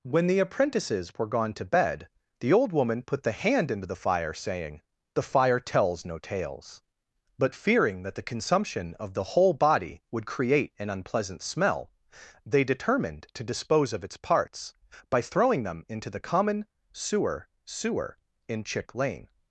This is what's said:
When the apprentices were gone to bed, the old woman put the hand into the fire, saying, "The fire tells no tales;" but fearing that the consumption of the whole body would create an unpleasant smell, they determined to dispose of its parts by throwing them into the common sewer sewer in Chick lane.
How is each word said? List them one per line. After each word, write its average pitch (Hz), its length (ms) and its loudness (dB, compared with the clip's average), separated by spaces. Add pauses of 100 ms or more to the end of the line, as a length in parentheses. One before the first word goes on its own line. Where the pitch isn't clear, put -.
When 156 220 2
the 185 140 4
apprentices 185 760 0
were 113 120 -2
gone 110 260 0
to 98 200 -4
bed, 76 360 2 (300)
the 123 120 0
old 226 200 6
woman 123 320 2
put - 180 -4
the 113 120 0
hand 208 360 0
into 101 160 -2
the 90 160 -8
fire, 85 320 0
saying, 80 480 -6 (320)
"The 147 80 2
fire 131 380 4
tells 92 460 0
no 85 120 -6
tales;" 80 640 -8 (560)
but 135 160 2
fearing 143 480 2
that 92 140 -8
the - 100 -8
consumption 107 680 -2
of 98 180 -10
the 98 240 -2
whole 185 160 6
body 135 560 2
would 113 160 -4
create 131 540 2
an 104 100 -6
unpleasant 95 540 -6
smell, 151 480 -2 (520)
they 139 200 4
determined 131 720 -2
to - 80 -10
dispose 123 500 2
of 95 100 -6
its - 140 -14
parts - 560 -2 (380)
by 127 100 4
throwing 196 400 2
them 82 260 -6
into 110 220 -8
the 98 160 -10
common 208 400 0 (260)
sewer 107 560 -2 (160)
sewer - 540 -6 (300)
in 110 160 -4
Chick - 320 -6
lane. 113 340 -4 (220)